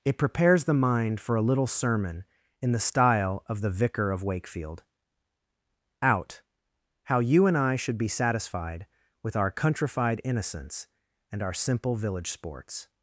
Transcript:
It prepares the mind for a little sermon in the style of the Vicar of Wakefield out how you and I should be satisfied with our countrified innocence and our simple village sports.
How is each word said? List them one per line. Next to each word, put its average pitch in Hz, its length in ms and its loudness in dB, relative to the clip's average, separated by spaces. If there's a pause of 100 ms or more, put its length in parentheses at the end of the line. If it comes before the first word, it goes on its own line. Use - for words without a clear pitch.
It 135 140 0
prepares 170 460 4
the 160 100 2
mind 120 460 2
for - 160 -2
a 110 60 2
little 127 260 2
sermon 101 560 -2 (380)
in 127 100 0
the 117 80 2
style 107 680 2
of 107 140 -6
the 107 80 0
Vicar 101 420 0
of 95 120 -2
Wakefield 90 600 -6 (1160)
out 113 400 0 (640)
how 127 160 0
you 143 260 4
and 180 120 2
I 131 180 2
should 120 220 -4
be 113 100 -2
satisfied 92 800 -4 (340)
with 110 140 -6
our 98 160 2
countrified 131 720 0
innocence 104 640 -6 (440)
and 104 120 -6
our 92 100 -4
simple 123 420 0
village 98 360 -4
sports. - 580 -12 (140)